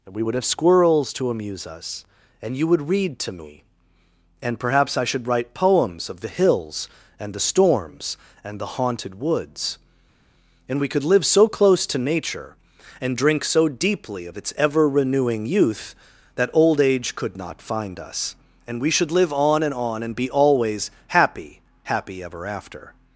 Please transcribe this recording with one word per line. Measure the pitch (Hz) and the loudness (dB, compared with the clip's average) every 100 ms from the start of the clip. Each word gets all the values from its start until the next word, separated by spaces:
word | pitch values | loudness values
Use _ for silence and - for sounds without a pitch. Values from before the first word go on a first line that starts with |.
And | - | -10
we | 101 | -4
would | 113 | -2
have | 123 | -2
squirrels | - - 165 180 170 156 135 | -4 2 4 6 6 4 0
to | - 127 | -4 -4
amuse | 113 104 92 87 | -4 -6 -10 -12
us, | 80 - - _ _ _ _ | -12 -12 -14 _ _ _ _
and | 110 131 | -8 -4
you | 160 | 2
would | 170 147 | 2 2
read | 196 190 123 | -2 -2 -4
to | - | -10
me, | 90 76 76 _ _ _ _ _ _ _ _ | -10 -14 -18 _ _ _ _ _ _ _ _
and | 123 117 | -6 -4
perhaps | 123 139 139 139 | 0 2 2 0
I | |
should | 123 135 117 | -2 -4 -2
write | 120 120 | -2 -4
poems | - 190 190 110 85 - | 0 4 4 2 -4 -12
of | 90 | -10
the | 107 | -10
hills | - 185 110 78 - - - _ _ | 0 2 2 -2 -12 -12 -16 _ _
and | 104 | -10
the | 101 | -6
storms | - - 190 120 80 71 - - - _ | -2 2 4 2 -2 -12 -12 -12 -16 _
and | 104 104 | -12 -8
the | 101 - | -8 -2
haunted | 123 120 98 95 | -4 -4 -10 -8
woods, | 151 143 73 76 - - _ _ _ _ _ _ _ _ - | -4 -4 -4 -8 -10 -10 _ _ _ _ _ _ _ _ -6
and | 139 | -4
we | 143 | -2
could | 147 | -2
live | 143 190 | 4 4
so | 156 196 220 | 4 4 4
close | - 202 180 - | 6 4 4 0
to | 135 | -4
nature | 123 165 - 82 69 _ _ _ - - | -2 -4 -4 -10 -14 _ _ _ -20 -8
and | 131 120 | -6 2
drink | 143 156 | 2 2
so | - 160 160 | 2 2 2
deeply | 127 190 208 - 98 | 0 -2 -2 -6 -10
of | 87 98 | -10 -10
its | - - | -10 0
ever | 147 147 151 | 2 4 4
renewing | 139 131 135 123 113 | 2 2 0 0 -2
youth | 110 202 135 107 - - _ _ _ | 0 2 2 2 -12 -18 _ _ _
that | - 123 | -4 0
old | 160 165 147 | 4 4 4
age | 135 131 120 | 4 2 -2
could | - 120 95 | -6 -8 -6
not | 87 82 | -12 -12
find | - 110 104 87 | -6 -6 -6 -10
us, | 78 - - - _ _ - | -10 -8 -8 -12 _ _ -10
and | 120 | -4
we | 143 | -2
should | 160 165 | 0 0
live | 175 175 | 2 2
on | 143 147 156 | 2 2 4
and | 151 | 0
on | 127 120 110 | -2 -4 -4
and | 113 | -6
be | 113 127 | -4 -2
always | 139 147 139 113 107 - _ _ | 4 6 6 2 -2 -8 _ _
happy | 175 147 - 76 - _ _ | 4 4 0 -16 -20 _ _
happy | - 113 - 92 | -4 -4 -4 -10
ever | 87 85 | -10 -10
after." | 92 101 - - - _ _ | -8 -8 -10 -18 -18 _ _